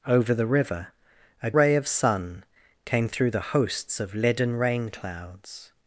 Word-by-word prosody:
Over 125 -1 +4
the 115 -1 -1
river 130 -10 0 0.6
a - - -2
ray 145 -1 +6
of 145 -1 0
sun 95 -9 0 0.4
came 115 -1 0
through 120 +3 0
the 110 -2 -5
hosts - - -1
of 105 -1 -7
leaden 120 +2 +1
rain 120 -2 0
clouds. 90 -1 -13
115 Hz, 155 wpm, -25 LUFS, 100-125 Hz, 0.6 s, ray